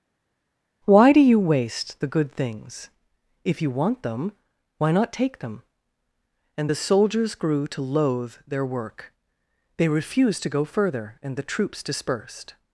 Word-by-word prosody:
"Why 220 Hz, +7 st, +10 dB
do 300 Hz, -, +9 dB
you 240 Hz, -5 st, +7 dB
waste 140 Hz, -, -1 dB
the 150 Hz, -, -4 dB
good 150 Hz, -3 st, -1 dB
things? 120 Hz, -7 st, -8 dB, 0.6 s
If 170 Hz, -2 st, -2 dB
you 150 Hz, -4 st, -1 dB
want 205 Hz, -, -2 dB
them, 130 Hz, -, -5 dB, 0.5 s
why 155 Hz, +1 st, +2 dB
not 205 Hz, +7 st, +1 dB
take 260 Hz, +2 st, -3 dB
them?" 115 Hz, -5 st, -11 dB, 0.9 s
And 150 Hz, 0 st, -3 dB
the 150 Hz, -1 st, -2 dB
soldiers 215 Hz, +2 st, +2 dB
grew 150 Hz, -3 st, -2 dB
to 150 Hz, -, -8 dB
loathe 130 Hz, -4 st, -2 dB
their 135 Hz, -1 st, -3 dB
work. 125 Hz, -5 st, -8 dB, 0.6 s
They 165 Hz, -1 st, +2 dB
refused 190 Hz, -, 0 dB
to -, -, -3 dB
go 145 Hz, +1 st, -1 dB
further 150 Hz, -, -3 dB
and 135 Hz, -2 st, -8 dB
the 140 Hz, -, -8 dB
troops -, -, -4 dB
dispersed. -, -, -7 dB
150 Hz, 150 wpm, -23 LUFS, 135-200 Hz, 0.9 s, Why